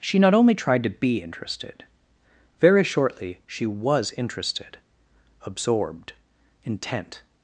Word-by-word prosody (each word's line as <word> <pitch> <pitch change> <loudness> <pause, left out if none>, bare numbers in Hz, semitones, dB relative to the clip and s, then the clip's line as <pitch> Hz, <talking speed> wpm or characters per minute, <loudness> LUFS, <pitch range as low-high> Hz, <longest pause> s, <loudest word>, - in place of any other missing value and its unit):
She 195 - -1
not 195 0 +7
only 230 +1 +7
tried 130 -9 +1
to 115 - -1
be 110 +2 -1
interested. 85 0 -10 0.8
Very 190 +4 +7
shortly 125 - -2
she 115 - -5
was 110 +2 -1
interested, 120 -2 -6 0.7
absorbed, 100 -4 -4 0.5
intent. - - -7
120 Hz, 115 wpm, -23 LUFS, 105-165 Hz, 0.8 s, not